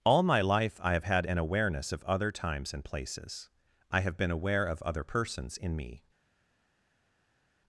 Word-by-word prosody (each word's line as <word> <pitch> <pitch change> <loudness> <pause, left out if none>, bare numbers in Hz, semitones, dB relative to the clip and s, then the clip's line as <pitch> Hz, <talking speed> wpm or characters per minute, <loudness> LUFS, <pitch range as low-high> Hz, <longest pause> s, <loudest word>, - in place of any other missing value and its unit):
All - - +8
my 160 -12 +6
life 100 +2 +2
I 90 0 +2
have 85 -1 +2
had 90 -2 +2
an 90 -1 0
awareness 85 -3 0
of - - -6
other 95 +3 +1
times 75 -9 -4
and 70 - -9
places. - - -8 0.4
I 95 - +4
have 95 -3 -1
been 90 -2 +1
aware 100 +5 +1
of 80 -3 -4
other 80 -2 -3
persons 115 - -3
in 85 -3 -4
me. 65 -4 -9
90 Hz, 170 wpm, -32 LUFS, 80-100 Hz, 0.4 s, All